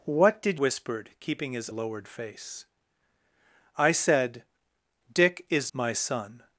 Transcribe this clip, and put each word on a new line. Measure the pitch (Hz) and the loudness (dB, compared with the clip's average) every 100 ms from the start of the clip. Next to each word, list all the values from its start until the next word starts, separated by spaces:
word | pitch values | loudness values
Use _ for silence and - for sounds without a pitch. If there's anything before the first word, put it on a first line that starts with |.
"What | - 147 202 214 | -2 4 4 4
did | 208 | -4
whispered, | 160 139 - - 113 104 _ | 2 0 0 -6 -8 -10 _
keeping | - 147 139 | -8 -6 -6
his | 123 110 | -6 -6
lowered | 110 113 107 95 | -6 -6 -8 -12
face. | - 113 101 - - - _ _ _ _ _ _ _ _ _ _ - | -12 -12 -12 -16 -16 -18 _ _ _ _ _ _ _ _ _ _ 0
"I | 151 | 2
said | 170 - 143 123 117 _ _ _ _ _ _ _ | 2 4 4 2 -6 _ _ _ _ _ _ _
Dick | 117 175 175 - | 4 4 2 -2
is | 160 127 | -2 -2
my | 127 120 | -4 -2
son." | 107 - 127 104 120 _ | -2 -4 -4 -6 -16 _